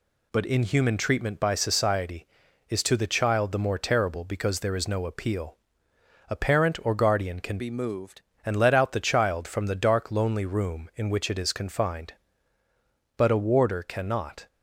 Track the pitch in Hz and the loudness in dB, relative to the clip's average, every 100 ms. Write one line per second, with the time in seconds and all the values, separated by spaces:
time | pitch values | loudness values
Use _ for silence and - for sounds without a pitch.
0 | _ _ _ 113 107 127 113 139 127 107 | _ _ _ -2 0 0 2 2 2 0
1 | - 131 110 104 104 98 - - 107 98 | 0 0 0 -2 0 0 0 0 2 0
2 | 90 87 _ _ _ _ _ 107 - 120 | -2 -10 _ _ _ _ _ -4 0 0
3 | 107 - 120 113 104 101 104 95 - 120 | 0 0 2 2 0 0 0 -2 0 0
4 | 98 85 87 101 107 92 101 92 90 98 | 0 -4 -8 -4 -2 -2 -2 -2 -2 -4
5 | 87 - 120 98 78 _ _ _ _ _ | -4 -4 -4 -4 -6 _ _ _ _ _
6 | _ _ _ 107 - 147 165 160 117 107 | _ _ _ -2 2 4 2 0 -2 2
7 | 110 107 95 90 - 101 120 120 123 98 | 4 4 -2 -6 -6 -6 -4 -4 -4 -6
8 | 95 - _ _ - 104 120 131 131 107 | -10 -18 _ _ -4 4 6 6 4 0
9 | - 127 107 85 87 - 101 98 110 113 | 0 2 2 -2 -4 -4 -2 0 2 2
10 | - 107 113 107 95 101 95 80 80 - | 0 0 0 0 -2 -2 -2 -4 -10 -6
11 | 104 101 - 95 90 - 98 - 101 82 | -2 -2 -2 -4 -4 -4 -6 -2 -2 -4
12 | 87 - _ _ _ _ _ _ _ _ | -12 -20 _ _ _ _ _ _ _ _
13 | _ - 117 110 104 127 123 90 - - | _ 0 2 2 4 4 4 0 -6 -8
14 | 95 113 73 - - _ | -4 -4 -6 -14 -20 _